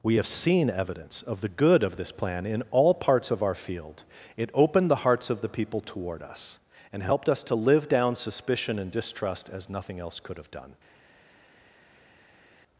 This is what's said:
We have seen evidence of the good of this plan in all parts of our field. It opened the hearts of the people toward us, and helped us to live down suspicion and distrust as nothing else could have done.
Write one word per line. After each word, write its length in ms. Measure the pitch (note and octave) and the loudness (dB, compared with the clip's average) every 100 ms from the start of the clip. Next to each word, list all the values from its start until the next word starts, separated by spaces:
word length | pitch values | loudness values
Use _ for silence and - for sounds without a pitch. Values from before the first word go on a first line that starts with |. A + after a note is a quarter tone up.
We 120 | A2 | 4
have 120 | A2+ - | 2 2
seen 440 | - E3 F3+ C3+ | 0 2 4 4
evidence 520 | F#2 F#2 E2+ D#2 - | 0 -4 -6 -12 -12
of 180 | - G2+ | -8 -6
the 60 | G#2 | -6
good 340 | F2 D3+ F3 | 2 6 6
of 140 | G2+ F2+ | 4 -2
this 140 | F2 | -10
plan 360 | - G2 F2+ F#2+ | -6 -4 -4 -4
in 160 | A2 - | -4 0
all 240 | B2+ D#3 | 4 4
parts 360 | F3+ - B2+ - | 4 2 2 2
of 120 | G#2+ | 0
our 120 | G2+ | 0
field. 500 | F2+ - F2 D#2 D#2 - - - - | -2 -6 -8 -10 -18 -20 -20 -18 -8
It 140 | A#2 | -2
opened 360 | C3+ D#3 F#3+ F3+ | 4 4 4 4
the 60 | C#3 | 2
hearts 320 | B2+ A#2+ - | 4 2 0
of 140 | A2+ | -4
the 60 | G#2+ | -4
people 320 | - G#2+ A2 | -4 -4 -4
toward 420 | - G2+ F2 D#2+ | -6 -8 -8 -8
us, 360 | C#2+ - - - _ - - | -12 -12 -12 -14 _ -20 -14
and 100 | G2+ | -8
helped 260 | G2 C3+ - | 0 2 2
us 140 | C3+ | 0
to 100 | - | 0
live 340 | A2+ A#2 D3+ D3 | 2 6 4 6
down 280 | B2+ B2 A#2+ | 4 4 0
suspicion 600 | A2 - - B2 - G#2+ | -6 -6 -2 -2 -2 -4
and 140 | F#2+ | -4
distrust 600 | A2+ - - G2+ F2 - | -4 -6 -6 -4 -4 -10
as 180 | F#2+ F#2 | -12 -8
nothing 300 | G2 - F2+ | -8 -8 -10
else 220 | E2+ - | -10 -12
could 160 | - E2 | -12 -14
have 140 | D2 | -12
done. 240 | D2 C2 B1+ _ _ _ _ _ _ _ _ _ _ _ _ _ _ _ _ _ _ _ | -16 -16 -20 _ _ _ _ _ _ _ _ _ _ _ _ _ _ _ _ _ _ _